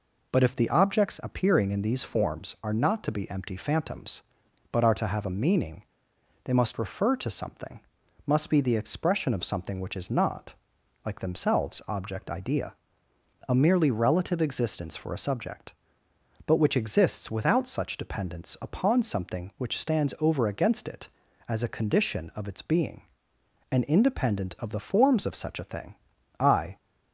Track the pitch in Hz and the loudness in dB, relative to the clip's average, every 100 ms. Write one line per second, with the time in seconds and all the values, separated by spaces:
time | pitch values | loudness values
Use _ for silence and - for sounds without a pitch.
0 | _ _ _ 123 - - 117 139 196 214 | _ _ _ 2 2 2 2 4 4 2
1 | 202 - - - 190 160 98 101 107 127 | 0 -2 -6 -2 2 4 2 0 0 0
2 | - 113 92 78 92 - 110 107 147 220 | 0 0 0 -2 -10 -6 -2 0 0 0
3 | - 104 98 95 - 92 - 156 - 71 | -4 -6 -6 -8 -6 -8 -2 -2 -2 -10
4 | - - _ _ _ _ _ 120 117 107 | -8 -10 _ _ _ _ _ 2 4 2
5 | 104 104 95 95 135 196 82 80 _ _ | 0 -2 -2 -2 0 0 -2 -8 _ _
6 | _ _ _ _ - 127 120 - 107 - | _ _ _ _ 0 2 2 -2 -6 0
7 | 214 262 110 - - - - - _ _ | 0 0 -2 -2 -4 -10 -14 -14 _ _
8 | _ _ - 151 - 151 127 113 - - | _ _ 0 0 4 2 4 0 0 -2
9 | 160 202 - 98 - 95 - 95 92 95 | 0 0 0 0 0 -2 -4 -6 -6 -6
10 | 87 123 185 92 - - _ _ _ _ | -2 0 0 -2 -14 -20 _ _ _ _
11 | 113 - 92 90 208 175 76 - - 104 | -8 -6 -4 -2 0 0 0 -6 -4 -6
12 | 90 95 - 85 98 147 - - _ _ | -4 -8 -6 -6 -2 -2 -4 -12 _ _
13 | _ _ _ _ - 127 151 185 156 110 | _ _ _ _ 0 4 4 4 2 4
14 | 117 170 175 165 156 - 117 - 80 - | 2 2 0 0 0 0 0 -2 -4 -6
15 | - 85 - 127 - - - _ _ _ | -6 -4 -2 -2 -6 -12 -18 _ _ _
16 | _ _ _ _ - 160 151 131 110 - | _ _ _ _ 0 4 4 2 2 4
17 | 180 - - 110 143 233 - - 90 - | 4 2 -2 0 2 2 0 -2 -4 -6
18 | - - 95 85 - - - - 196 254 | -6 -4 -4 -6 -8 -8 -10 -2 2 2
19 | 220 98 90 90 92 _ 123 - - 156 | 2 0 -2 -6 -6 _ -4 -2 0 2
20 | 143 - 156 151 110 98 196 226 - - | 2 2 0 2 0 2 2 2 -4 -10
21 | - _ _ _ - 110 113 - 107 170 | -16 _ _ _ -4 -2 -2 -2 0 2
22 | - 90 80 - 98 - - 170 - 90 | 0 -4 -6 -8 -8 -10 -2 0 0 -8
23 | _ _ _ _ _ _ _ 131 123 160 | _ _ _ _ _ _ _ 0 4 4
24 | 254 - 123 98 95 - 113 117 - 202 | 4 2 0 0 -4 -6 -6 -6 0 4
25 | 269 240 95 - - - - - - - | 4 4 0 -2 -6 -8 -8 -8 -10 -20
26 | _ _ _ _ 143 101 82 - _ _ | _ _ _ _ 4 4 0 -12 _ _
27 | _ | _